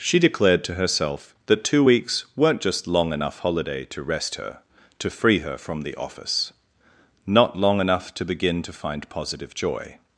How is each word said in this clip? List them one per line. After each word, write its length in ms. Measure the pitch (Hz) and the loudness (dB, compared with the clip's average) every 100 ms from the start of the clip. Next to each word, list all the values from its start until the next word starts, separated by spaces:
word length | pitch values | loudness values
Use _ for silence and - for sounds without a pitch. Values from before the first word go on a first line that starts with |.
She 140 | - 175 | 2 4
declared 460 | 170 - 101 87 | 4 4 6 6
to 100 | - | 2
herself 640 | 87 92 - 76 71 - _ | -2 -2 0 -2 -4 -12 _
that 180 | - 107 | 0 2
two 220 | - 147 | 4 4
weeks 400 | 135 120 - - - - | 6 4 2 -8 -8 0
weren't 240 | 156 139 | 0 2
just 260 | 95 - - | -2 -4 0
long 240 | 87 82 | 0 2
enough 280 | 76 73 - | -2 -4 -2
holiday 440 | 90 85 73 67 65 | -2 -2 -4 -8 -10
to 120 | - | -10
rest 340 | 69 78 - | -6 -6 -6
her, 240 | - 50 - _ _ _ _ | -10 -12 -14 _ _ _ _
to 100 | 101 | -8
free 300 | - 117 95 | 2 4 4
her 180 | 76 67 | 0 -10
from 240 | - 78 | -8 -6
the 120 | 71 | -6
office; 580 | 64 69 - - - - _ _ _ _ _ _ _ - | -8 -10 -10 -6 -6 -6 _ _ _ _ _ _ _ 2
not 300 | 107 120 90 | 4 4 2
long 240 | 101 101 | 2 4
enough 320 | 92 90 - | 2 0 -2
to 80 | - | -10
begin 400 | 87 85 90 85 | -6 -2 0 0
to 80 | - | -6
find 380 | - 80 73 - | -8 -8 -8 -8
positive 440 | 82 76 71 71 | -10 -8 -10 -12
joy. 440 | - 87 60 - - _ | -4 -4 -4 -10 -18 _